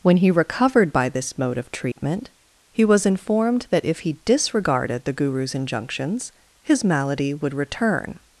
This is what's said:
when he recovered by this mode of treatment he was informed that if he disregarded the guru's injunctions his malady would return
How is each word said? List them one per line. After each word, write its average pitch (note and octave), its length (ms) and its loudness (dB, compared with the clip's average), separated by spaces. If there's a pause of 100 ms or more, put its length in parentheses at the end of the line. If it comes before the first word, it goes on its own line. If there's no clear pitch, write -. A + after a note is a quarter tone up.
when F#3 160 6
he F#3 140 6
recovered G3 600 2
by B2+ 180 2
this B2+ 280 -6
mode B2+ 200 -2
of A#2 140 -8
treatment D3 600 -6 (400)
he A3 140 2
was G#3 200 4
informed A3 640 0
that E3+ 160 2
if E3 140 -2
he D#3 260 -6
disregarded C3 800 0
the C#3+ 80 -2
guru's C3 400 -2
injunctions C3+ 760 -6 (320)
his D4 200 2
malady C#3+ 500 0
would D3 200 -4
return C#3+ 640 -2 (220)